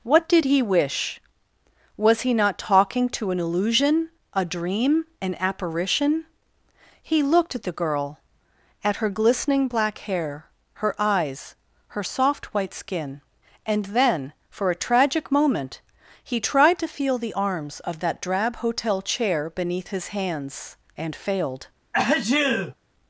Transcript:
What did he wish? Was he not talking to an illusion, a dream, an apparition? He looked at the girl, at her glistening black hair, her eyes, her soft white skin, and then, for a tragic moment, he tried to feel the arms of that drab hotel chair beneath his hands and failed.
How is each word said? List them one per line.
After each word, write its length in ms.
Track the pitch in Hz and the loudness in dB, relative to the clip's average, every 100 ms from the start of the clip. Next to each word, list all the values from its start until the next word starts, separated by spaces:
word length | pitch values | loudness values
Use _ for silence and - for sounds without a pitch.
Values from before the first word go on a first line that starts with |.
What 240 | 226 311 320 | 4 4 6
did 180 | 339 | 2
he 180 | 277 277 | 4 2
wish? 580 | 220 180 139 - - - _ _ _ _ _ _ _ | 4 2 2 -2 -6 -10 _ _ _ _ _ _ _
Was 260 | - 214 226 | 2 2 4
he 120 | 254 | 2
not 240 | 233 208 - | 2 2 -2
talking 500 | - 190 196 254 247 | 4 6 6 0 -2
to 200 | - 202 | -2 -2
an 100 | 180 | -2
illusion, 680 | 170 175 214 226 285 311 330 _ _ | 0 0 2 2 4 2 0 _ _
a 100 | 196 | -4
dream, 640 | 175 180 175 202 262 311 311 _ | -2 -4 -2 0 2 2 0 _
an 140 | 190 - | -6 -2
apparition? 880 | 185 190 175 160 185 - 285 320 - _ _ _ _ _ - _ | -4 -2 -4 -2 -2 0 2 0 -4 _ _ _ _ _ -20 _
He 180 | - 320 | -2 0
looked 320 | 277 339 330 | 4 2 2
at 100 | 240 | -6
the 140 | - - | -6 -4
girl, 420 | 165 147 143 147 _ _ _ _ _ _ | -2 0 -2 -8 _ _ _ _ _ _
at 120 | 208 | -4
her 140 | 202 214 | 0 -2
glistening 580 | 196 220 247 - 277 262 | 2 2 4 2 2 2
black 320 | 240 214 - | 0 -2 -4
hair, 500 | - 185 156 147 - _ _ | -4 -2 -2 -6 -14 _ _
her 220 | - 214 - | -4 -4 0
eyes, 560 | 208 196 151 135 - - _ _ _ | 0 2 0 -6 -14 -20 _ _ _
her 140 | - | -8
soft 500 | 190 - 262 285 - | -6 0 0 0 -4
white 200 | 208 190 | -4 -4
skin, 480 | - - 180 143 139 _ _ _ _ | -8 -6 -6 -4 -10 _ _ _ _
and 200 | - 214 | -2 -2
then, 480 | 196 214 262 165 135 _ _ | 0 2 2 0 -6 _ _
for 220 | - 190 | -4 -2
a 100 | 170 | -2
tragic 500 | - 240 269 320 - | 2 2 4 0 0
moment, 500 | 269 302 180 131 - _ _ - - | 2 2 0 -4 -10 _ _ -20 -20
he 160 | - 240 | -6 -4
tried 400 | - 269 302 349 | 0 4 4 4
to 140 | 330 | -4
feel 260 | - 277 247 | -4 -2 -2
the 160 | 226 | -2
arms 480 | 190 196 180 147 - | -2 -2 -2 -6 -8
of 180 | - 160 | -8 -4
that 220 | 175 - | -4 -2
drab 360 | 180 185 226 233 | -2 -2 -2 -2
hotel 440 | 233 226 226 190 | -4 -2 -2 -2
chair 480 | - - 220 156 160 | -2 -2 0 0 -2
beneath 400 | - 175 180 180 | -4 -2 -2 -4
his 200 | 190 - | -8 -6
hands 680 | 208 190 156 139 - - - _ - | -4 -2 -4 -6 -10 -16 -20 _ -8
and 180 | 160 - | -8 -6
failed. 520 | - 196 151 131 - _ _ - 202 302 202 285 285 208 156 - _ _ | -4 -2 -2 -6 -14 _ _ -2 2 0 2 0 2 -2 -4 -12 _ _